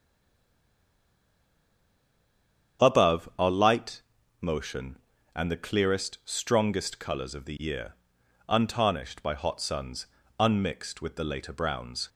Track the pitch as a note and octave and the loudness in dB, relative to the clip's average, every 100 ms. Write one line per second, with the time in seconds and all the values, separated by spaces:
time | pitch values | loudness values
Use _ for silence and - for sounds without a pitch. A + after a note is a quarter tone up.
0 | _ _ _ _ _ _ _ _ _ _ | _ _ _ _ _ _ _ _ _ _
1 | _ _ _ _ _ _ _ _ _ _ | _ _ _ _ _ _ _ _ _ _
2 | _ _ _ _ _ _ _ _ C3 C3 | _ _ _ _ _ _ _ _ 6 8
3 | F2+ E2 - - F#2 F#2 G#2+ A#2+ A#2+ - | 6 4 -4 0 2 6 4 4 -2 -16
4 | _ _ _ _ F2 D2+ - C#2 C2 C2+ | _ _ _ _ -4 -2 -4 -10 -10 -14
5 | _ _ _ - E2+ E2 - G#2 F#2+ F#2+ | _ _ _ -6 -4 -4 -2 2 2 0
6 | - - - - - A#2 G#2+ F#2+ - - | -4 -12 -10 -8 2 2 4 0 -4 -8
7 | - C#2+ C2 C#2+ D2 D2 D#2 C2+ A1 _ | -6 -6 -6 -10 -10 -6 -6 -6 -8 _
8 | _ _ _ _ - A2 A2+ - G#2+ D#2+ | _ _ _ _ -2 0 0 2 0 0
9 | B1 - D2+ D2 E2+ - - D2 C2 B1 | -8 -8 -6 -2 -4 -4 -6 -6 -6 -12
10 | - _ _ - A2 G#2 F#2+ - - - | -16 _ _ 2 4 4 0 -4 -12 -8
11 | E2 D#2 D#2 C#2 C#2 C#2 E2 C2 A#1+ A#1+ | -8 -4 -4 -4 -8 -4 -4 -4 -8 -10
12 | - | -8